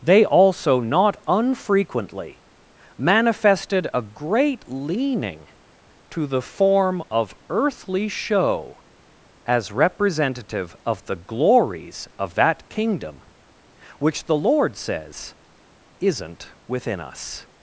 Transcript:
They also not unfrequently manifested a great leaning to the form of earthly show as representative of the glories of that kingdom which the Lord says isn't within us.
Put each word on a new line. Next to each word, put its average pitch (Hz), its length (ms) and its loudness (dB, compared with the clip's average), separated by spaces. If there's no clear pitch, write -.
They 185 240 6
also 165 540 4
not 156 380 0
unfrequently 180 1120 -2
manifested 196 960 2
a 127 80 0
great 190 680 -2
leaning 139 800 -4
to 156 180 -4
the 135 140 0
form 196 680 2
of 110 240 0
earthly 208 600 -2
show 110 720 -2
as 120 280 0
representative 131 1120 0
of 113 220 -2
the 98 100 -2
glories 113 880 0
of 92 160 -4
that 147 340 2
kingdom 160 540 -4
which 151 260 0
the 156 120 2
Lord 190 400 0
says 78 580 -8
isn't 95 480 -4
within 117 340 -4
us. - 480 -14